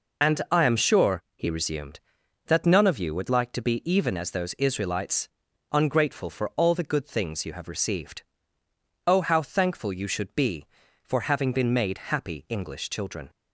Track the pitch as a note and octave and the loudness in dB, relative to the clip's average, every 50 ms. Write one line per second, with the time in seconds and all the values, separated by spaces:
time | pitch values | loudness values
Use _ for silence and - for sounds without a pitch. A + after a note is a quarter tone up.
0 | _ _ _ _ D3 D3+ D#3 C#3+ - _ E3 F3 D#3 B2+ A#2 A2 - - A3 G3 | _ _ _ _ 2 2 2 0 0 _ 2 4 4 4 4 2 2 4 4 6
1 | D3 G2+ F#2+ F2 _ _ _ _ - F2 E2 D#2+ - - D#2+ D2+ D2 C#2+ C#2+ - | 6 4 2 -2 _ _ _ _ -4 -4 -2 -2 -4 -4 -6 -6 -8 -10 -14 -18
2 | _ _ _ _ _ _ _ _ _ - D#3+ D#3+ - E3+ F3 G3 G#3+ G3+ D3+ G#2+ | _ _ _ _ _ _ _ _ _ 0 0 2 4 4 6 6 4 4 2 0
3 | F2+ D#2 D#2 F2 F#2 - B2+ B2 B2 - - B2 A2 B2 A#2 - _ - F3+ G3 | -4 -2 -2 -4 -2 0 0 0 0 -2 -8 -4 -2 0 -2 0 _ 0 0 0
4 | D#3 B2+ G2 F2 F2 - - F#2 F2 F2+ - - C#3 C3+ - - G2+ F2+ F2 F2+ | 2 0 -2 -2 -4 -4 -4 -4 -4 -4 -2 -2 -2 -2 0 -2 -2 -2 -2 -4
5 | G2 - - - - _ _ _ _ _ _ _ _ _ - D3 D#3 D3 C#3 D#3+ | -4 -4 -4 -6 -6 _ _ _ _ _ _ _ _ _ 0 0 2 2 2 2
6 | D3+ C#3+ - - - E2+ - - G#2+ - _ - E3+ E3+ E3+ - D#3+ - - D3 | 2 2 -2 -6 -8 -8 -4 -4 -6 -4 _ 2 2 2 2 0 -2 -2 -2 -2
7 | - - - A#2 F#2+ D#2+ D#2 - - E2 D#2 F2 E2 - E2+ - - - G#2 F2 | -2 -2 -4 -2 -2 -2 -4 -6 -8 -8 -8 -8 -10 -10 -6 -6 -4 -2 -2 -4
8 | D2 - - - _ _ _ _ _ _ _ _ _ _ _ _ _ _ _ _ | -4 -10 -16 -18 _ _ _ _ _ _ _ _ _ _ _ _ _ _ _ _
9 | _ - F#3 F#3+ E3+ - E3+ D#3+ D3 - - G3 F#3 F#3 F3+ - - G#2 F#2 F2+ | _ 2 2 2 2 2 0 0 0 0 0 0 0 0 -2 -2 -4 -4 -4 -4
10 | G2 G2+ - - G#2 - _ - C#3 A#2 F2 D2+ - _ _ _ _ _ _ _ | -4 -4 -4 -4 -6 -4 _ 0 0 0 -2 -6 -12 _ _ _ _ _ _ _
11 | _ _ - B2 - - D3 C3+ C#3 C3 B2 C3 B2 A#2+ B2 B2+ A2 F#2 F#2+ - | _ _ -2 -2 0 0 -2 0 0 0 0 2 2 2 2 2 0 0 -2 -6
12 | - - D#3 C3+ _ G2 E2 C#2+ - _ A#2 G#2 F#2 D2+ C#2 - - - - - | -4 -4 -4 -4 _ -8 -10 -10 -8 _ -6 -6 -4 -6 -8 -10 -8 -8 -6 -6
13 | G2+ F#2 - E2 C#2+ D2+ _ _ _ _ | -6 -6 -6 -10 -12 -12 _ _ _ _